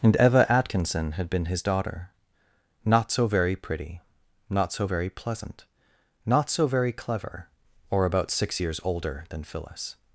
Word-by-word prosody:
And 110 -1 +7
Eva 125 +1 +8
Atkinson 85 -10 +1
had 90 +1 -4
been 90 -1 -1
his 90 0 -2
daughter, 95 -2 -2 0.8
not 115 +1 +4
so 120 -1 +3
very 95 -4 +2
pretty, 85 -2 -8 0.5
not 95 -3 0
so 100 - -1
very 90 -2 -2
pleasant, 110 +2 -9 0.6
not 140 +6 +3
so 160 -3 +3
very 125 -2 +1
clever, 115 -1 -7 0.4
or 95 -2 +3
about 95 -1 0
six - - 0
years 80 -2 -3
older 85 -4 -4
than 75 0 -9
Phyllis. - - -9
95 Hz, 155 wpm, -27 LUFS, 85-115 Hz, 0.8 s, Eva